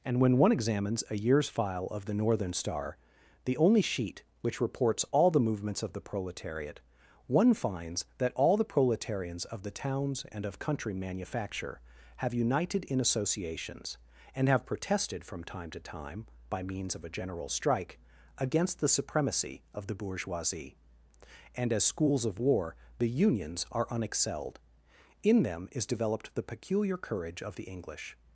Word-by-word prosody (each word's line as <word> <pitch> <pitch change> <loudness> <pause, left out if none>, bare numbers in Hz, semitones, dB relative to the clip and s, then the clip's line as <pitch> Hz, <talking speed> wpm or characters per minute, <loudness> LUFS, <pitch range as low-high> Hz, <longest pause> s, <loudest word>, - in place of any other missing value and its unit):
And 125 -1 0
when 125 -1 +7
one 145 - +8
examines 110 -1 +1
a 110 - -2
year's 135 +7 +4
file 95 -8 -2
of 105 -2 -7
the 105 - -4
Northern 105 -3 +1
Star, 90 - -3 0.5
the 130 0 0
only 195 +8 +7
sheet 120 - -2 0.2
which - - -3
reports 115 -3 +2
all 155 +6 +7
the 155 -4 +4
movements 105 -4 0
of - - -5
the - - -7
proletariat, 85 -6 -7 0.5
one 210 - +7
finds 85 - -4
that 125 -1 0
all 165 +9 +6
the 220 - +2
proletarians 105 - 0
of 115 -4 -10
the 105 - -6
towns 135 +4 -3
and 105 -1 -7
of 100 -2 -7
country 140 -8 -3
manufacture 95 -1 -6 0.4
have 125 - -2
united 145 - +1
in 130 -1 0
associations, 100 - 0 0.4
and 130 0 +2
have 130 -2 +4
protested 205 0 -1
from 90 -4 -10
time 85 -1 -10
to - - -10
time, 80 +10 -11 0.2
by 95 - -4
means 95 -1 -4
of - - -12
a 85 - -9
general 85 +1 -7
strike, - - 0 0.4
against 160 +7 +1
the 145 - +2
supremacy 140 - +2
of 100 -1 -9
the 110 - -4
bourgeoisie. 95 -4 -4 0.8
And 125 -1 -1
as 105 -4 +4
schools 145 -6 +3
of 110 -2 -3
war, 120 -10 +2 0.2
the 120 - +2
Unions 115 - +2
are 115 -1 0
unexcelled. 115 -3 -1 0.7
In 220 +1 +7
them 85 +3 -5
is 125 -7 -2
developed 110 -2 -2
the - - -2
peculiar 195 -1 -2
courage 85 - -6
of - - -8
the - - -10
English. 90 -2 -11
110 Hz, 165 wpm, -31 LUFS, 95-135 Hz, 0.8 s, one